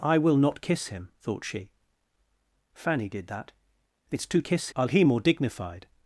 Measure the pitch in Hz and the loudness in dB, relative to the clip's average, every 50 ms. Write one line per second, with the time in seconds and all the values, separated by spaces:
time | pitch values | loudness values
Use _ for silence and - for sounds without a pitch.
0 | - 147 160 160 151 165 151 139 139 147 - - - - 175 - - - 104 90 | 2 4 2 4 4 4 6 6 4 4 2 -2 -4 -4 -2 -2 -4 -10 -10 -12
1 | 90 - _ _ - 117 104 95 - - - 101 95 - _ _ _ _ _ _ | -12 -16 _ _ -6 -6 -6 -6 -6 -8 -10 -10 -12 -12 _ _ _ _ _ _
2 | _ _ _ _ _ _ _ _ _ _ _ _ _ _ _ - - 170 160 135 | _ _ _ _ _ _ _ _ _ _ _ _ _ _ _ -8 -4 -2 -2 -2
3 | 107 98 98 101 87 - 107 104 131 - _ _ _ _ _ _ _ _ _ _ | -4 -6 -8 -10 -10 -8 -10 -10 -12 -14 _ _ _ _ _ _ _ _ _ _
4 | _ _ - - - - - 170 - - 180 165 - - - - 127 120 131 196 | _ _ -8 -8 -6 0 0 0 0 0 -2 -2 -2 -6 -2 -2 -2 2 4 4
5 | 180 143 120 117 107 170 160 - 143 113 - - 98 87 87 90 - _ _ _ | 6 6 4 4 2 2 2 2 -2 -4 -4 -6 -12 -12 -12 -14 -18 _ _ _
6 | _ | _